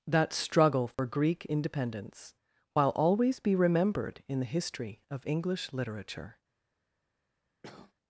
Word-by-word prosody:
That 160 0 +3
struggle 145 -6 +4
for 130 +3 -4
Greek 150 +7 0
independence 140 -9 -5 0.4
while 145 -3 +4
always 225 - +3
be 200 -3 +2
remembered 180 +3 +2
in 135 -1 -3
the 130 - -1
history 120 - -5
of 135 -2 -9
English 170 +4 -3
literature. 110 -6 -8
150 Hz, 110 wpm, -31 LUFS, 130-170 Hz, 0.4 s, struggle